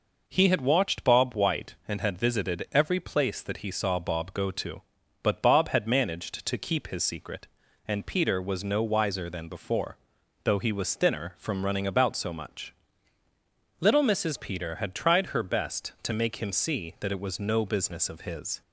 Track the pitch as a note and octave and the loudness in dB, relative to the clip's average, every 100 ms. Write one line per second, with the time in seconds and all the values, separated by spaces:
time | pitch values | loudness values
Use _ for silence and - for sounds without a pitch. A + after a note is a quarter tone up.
0 | _ _ _ - F#3 F3 B2+ E3 G3 - | _ _ _ 4 4 4 4 4 2 0
1 | - B2 B2+ G#2+ G2 D#2+ - - - G2+ | 6 6 4 2 2 2 -6 -14 -6 -2
2 | G#2+ F#2 A#2+ A2+ F2+ F2 - C#3 D#3 F3+ | -2 0 0 0 -2 -4 0 0 2 -4
3 | - D3+ B2+ - - - G2+ - G2 F2+ | -2 0 0 -4 -8 -8 -6 -2 0 0
4 | E2+ E2 F2 - G2 - - E2 _ _ | 0 -2 -2 -2 -2 -2 -8 -10 _ _
5 | _ _ G#2+ G2+ A#2+ C#3+ D#3+ A#2 G#2+ B2+ | _ _ 0 4 6 6 4 0 2 2
6 | A2 E2+ - - - A#2 - D#3 - F2+ | 2 -4 -8 -8 -4 -4 -2 -4 -2 -4
7 | - E2 - D#2+ - _ _ _ - G#2 | -4 -4 -8 -10 -10 _ _ _ -4 -4
8 | - F#3 C#3 F#2 F#2 F#2 G2+ G#2 A2+ G#2+ | -2 0 2 2 0 -2 0 0 2 2
9 | G#2+ F#2+ E2+ E2+ E2 E2+ - A2+ - - | 2 0 -6 -6 -8 -12 -2 -2 -2 -10
10 | _ _ _ _ - G2+ A#2 G2+ F#2 - | _ _ _ _ 0 2 0 -2 -4 0
11 | F3 D#2+ E2 - - F#2+ G2 G2 G2 G2 | 0 0 -6 -8 -4 -2 0 0 0 2
12 | B2+ - F2+ E2 D2 - - _ _ _ | 2 0 -6 -6 -10 -12 -16 _ _ _
13 | _ _ _ _ _ _ _ _ F3+ D4 | _ _ _ _ _ _ _ _ 4 4
14 | C4+ G3+ E3 - - F#2 E2+ E2 G2+ - | 4 2 -2 -6 -6 -6 -4 -4 -6 0
15 | D#3+ F3 F#3 B2 F#2+ A2 D#2 - - - | 2 2 2 -4 -2 -2 -2 -8 -10 -10
16 | - A2 A#2 - G2+ F#2+ - C3+ E2 - | -4 0 -2 -2 -4 -2 -2 -4 -6 -6
17 | G2+ G2 F#2+ - G2+ A2+ G#2 G#2 F2 E2+ | -4 -4 -4 -4 0 0 2 -2 -2 -4
18 | - E2 - D#2+ - - _ | -6 -6 -8 -8 -8 -10 _